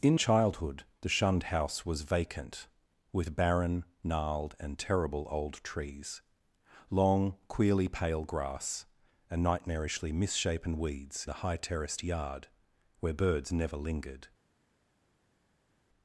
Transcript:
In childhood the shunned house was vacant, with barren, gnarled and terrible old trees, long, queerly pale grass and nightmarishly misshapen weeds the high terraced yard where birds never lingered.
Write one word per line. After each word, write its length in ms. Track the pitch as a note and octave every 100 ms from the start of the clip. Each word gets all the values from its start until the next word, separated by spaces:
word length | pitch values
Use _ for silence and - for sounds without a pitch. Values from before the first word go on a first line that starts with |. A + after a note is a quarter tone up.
In 140 | C#3
childhood 680 | D#3+ - A2 A2 - D#2 C2+ - _
the 80 | F#2+
shunned 420 | - G2 F#2 -
house 340 | E2 D2 -
was 200 | F2 D#2
vacant, 640 | D2+ F2+ E2+ - B1 - - _ _ _ _
with 220 | G2 E2
barren, 500 | D#2 F2 F2 F2 F2 E2+ _
gnarled 500 | - D#2+ D2+ D2+ D2+ -
and 180 | D2+ C#2+
terrible 480 | - F#2 D#2 D2 D2+
old 260 | D2+ D2+ -
trees, 580 | - - C#2+ C#2+ C#2+ - _ _ _ _ _ - -
long, 440 | F#2+ F#2+ G2 G2 F#2 _
queerly 400 | - G#2 G2 F#2
pale 360 | - E2+ D#2
grass 640 | D#2 D#2+ C#2 C#2 - - - _ _ _ _
and 160 | E2
nightmarishly 680 | F2 F2 - D#2+ D2+ - E2
misshapen 680 | D#2 G2 - F#2+ E2 F2+ D#2+
weeds 480 | D#2+ C#2+ C#2 - -
the 160 | C#2+
high 140 | F#2+ E2+
terraced 480 | - E2+ D2+ -
yard 420 | F2 E2+ C#2+ C#2 - _ _ _ _ _
where 240 | E2+ D2+
birds 280 | F#2+ D2+ C#2+
never 240 | E2+ D#2+ D2
lingered. 520 | D2+ D#2 C#2 C2 - _ _ _ _ _ _ _ _ _ _ _ _ _ _ _ _ _